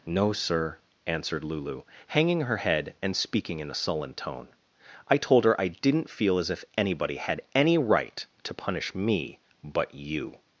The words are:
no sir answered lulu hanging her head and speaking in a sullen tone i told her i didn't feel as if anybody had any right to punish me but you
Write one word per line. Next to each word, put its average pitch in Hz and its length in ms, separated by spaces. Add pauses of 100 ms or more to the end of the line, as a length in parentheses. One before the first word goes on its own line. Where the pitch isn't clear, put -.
no 98 280
sir 82 440 (280)
answered 78 380
lulu 71 400 (240)
hanging 165 340
her 123 160
head 78 440
and 95 140
speaking - 440
in 73 100
a 67 60
sullen 76 380
tone 64 340 (640)
i 143 80
told 123 280
her 110 140
i 95 100
didn't 139 400
feel 95 280
as 85 120
if 87 140 (140)
anybody 80 380
had 76 260 (120)
any 156 240
right 104 480 (180)
to - 100
punish - 420
me 95 440 (240)
but 76 300
you 76 440 (240)